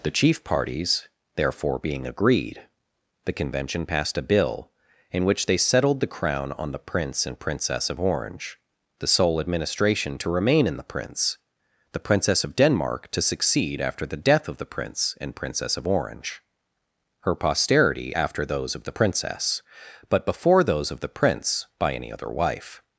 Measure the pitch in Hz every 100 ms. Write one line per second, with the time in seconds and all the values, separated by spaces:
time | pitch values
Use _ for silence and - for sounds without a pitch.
0 | 78 - 151 156 - 71 62 76 90 -
1 | - _ _ - 71 - 76 65 82 67
2 | 64 - 110 110 58 - - _ _ _
3 | _ _ - - 71 67 67 85 80 78
4 | 73 - 67 104 71 55 - _ _ _
5 | _ 90 92 101 - 92 - 127 139 135
6 | - - 80 69 69 - 76 67 - 90
7 | 73 67 69 - - 71 - 62 - 67
8 | 92 87 - - - - _ _ _ _
9 | 73 - 90 80 76 85 76 - 104 107
10 | 73 69 87 87 107 156 107 67 - -
11 | 53 - - - _ _ _ _ _ -
12 | - 101 - 92 73 - 147 113 65 60
13 | - - - - - 147 80 71 67 -
14 | 73 76 139 151 - 67 69 - 60 -
15 | - - 71 - 67 - 67 - 67 95
16 | 57 57 - - _ _ _ _ _ _
17 | _ _ - 82 80 73 - 139 107 65
18 | 64 80 76 - 73 71 64 65 - -
19 | 110 - - - - - _ - - -
20 | - 190 - - 165 185 131 76 73 71
21 | - - 139 67 - - - _ 80 64
22 | 60 55 55 62 82 57 - - _